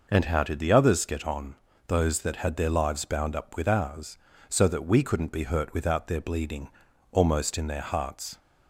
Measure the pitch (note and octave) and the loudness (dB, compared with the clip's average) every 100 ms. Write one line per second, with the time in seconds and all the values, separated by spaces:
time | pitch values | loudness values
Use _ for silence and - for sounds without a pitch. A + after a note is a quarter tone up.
0 | _ G2 D#2+ D#2+ D2+ D2 D#2+ A#2 C#3 F2 | _ 2 4 0 0 -4 4 6 6 2
1 | - D2 E2 D2 C2+ - _ _ - E2+ | -2 -6 -6 -6 -8 -16 _ _ -2 0
2 | D#2+ D#2 F2 D#2 F2+ D#2 D#2+ E2 D2+ D2 | 2 0 -4 -2 -4 -2 0 2 0 -2
3 | - D2+ D2+ D2+ - - E2 G#2+ D2 D2+ | -4 -2 -2 -4 -8 -4 0 0 -2 -8
4 | D2+ - _ - - - F#2+ D#2+ D#2+ B2 | -16 -18 _ -20 -6 2 4 2 2 2
5 | C#3 F#2+ D#2+ E2 D2+ E2+ D2+ F2 E2 D#2+ | 4 -2 -2 -4 -2 -2 -2 -2 0 -2
6 | - E2 D2 E2 D#2 D2 C#2+ _ _ _ | -2 -6 -4 -4 -4 -8 -12 _ _ _
7 | _ F#2+ E2+ D2+ D2 - D2+ C#2+ - D#2+ | _ 4 4 4 -2 -4 -4 -6 -4 -4
8 | C2+ - - - _ _ | -4 -10 -14 -14 _ _